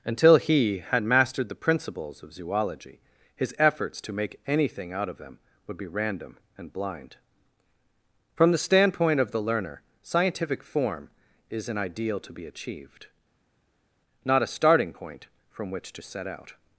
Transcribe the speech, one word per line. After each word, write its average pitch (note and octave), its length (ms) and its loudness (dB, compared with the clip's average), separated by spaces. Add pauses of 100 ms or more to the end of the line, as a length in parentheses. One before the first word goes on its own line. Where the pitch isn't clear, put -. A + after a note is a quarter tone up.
Until D3+ 340 8
he A#2 420 2
had A2+ 240 -2
mastered B2 440 2
the G2 80 -12
principles F2 680 -4
of D#2 100 -18
zoology, F2 680 -4 (340)
his - 240 -4
efforts D3+ 420 2
to - 120 -8
make G#2 340 -6
anything C3 460 -2
out G2 160 -4
of D#2+ 80 -12
them C2+ 220 -16 (280)
would F#2+ 100 -10
be F#2+ 80 -8
random F2+ 520 -6 (200)
and E2 160 -14
blind. F#2 440 -8 (1160)
From E3+ 160 6
the E3+ 60 2
standpoint F3+ 600 2
of A2+ 120 0
the A2 100 -2
learner G#2 420 -4 (180)
scientific E3+ 640 -2
form F#2 480 -4 (400)
is A2 180 -6
an G#2+ 80 -4
ideal G2+ 420 -4
to - 140 -14
be E2+ 140 -12
achieved, D2 600 -14 (1160)
not C3 200 4
a G2+ 40 -2
starting C#3+ 460 2
point D2+ 360 -14 (220)
from G2 220 -8
which F#2 220 -8
to - 80 -12
set F#2 260 -10
out. E2 280 -12 (240)